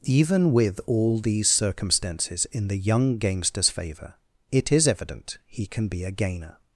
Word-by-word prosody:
Even 160 +6 +3
with 110 -6 +2
all 115 -2 +1
these 105 -2 0
circumstances 90 -4 +1
in 105 -7 -6
the 100 - -3
young 115 +5 0
gamester's 95 -2 +1
favour, 80 -3 -12 0.4
it 130 +2 0
is 150 +1 +6
evident 135 - -4
he 105 - -9
can 110 +2 -5
be 90 -2 -8
a 95 - -7
gainer. 90 -5 -6
105 Hz, 160 wpm, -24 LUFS, 95-120 Hz, 0.4 s, is